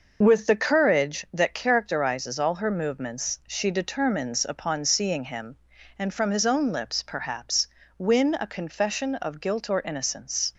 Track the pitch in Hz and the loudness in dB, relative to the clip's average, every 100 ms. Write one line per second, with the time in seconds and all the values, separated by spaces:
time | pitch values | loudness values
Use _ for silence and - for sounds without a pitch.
0 | _ _ 214 220 214 214 - 311 285 160 | _ _ 6 6 4 2 4 4 6 4
1 | 143 151 - - 175 - 254 240 208 156 | 2 -4 -8 -2 -2 0 2 2 2 0
2 | 135 127 123 127 147 175 214 185 151 135 | 0 0 -4 -2 0 0 -2 -2 -2 -4
3 | 127 123 - - - - 202 180 180 - | -8 -6 -6 -8 -8 -4 -2 -2 -4 0
4 | 269 180 123 123 - - 170 151 147 - | 0 0 -2 -4 -4 -4 -4 -2 0 0
5 | 202 156 127 120 113 - _ - - - | 0 -2 -4 -10 -10 -16 _ -20 -20 -6
6 | 196 - 214 208 220 277 269 147 110 - | -6 0 0 2 2 2 0 -2 -4 -6
7 | - 143 127 117 - - - _ - _ | -6 -8 -6 -8 -4 -4 -4 _ -20 _
8 | 185 233 277 320 214 - 165 - 208 - | 2 4 4 0 -4 -6 -8 -2 -2 0
9 | 269 269 160 147 190 220 214 190 170 147 | -4 -4 -6 -4 -4 -4 -2 -4 -2 -4
10 | 135 - 123 - - | -4 -6 -6 -4 -4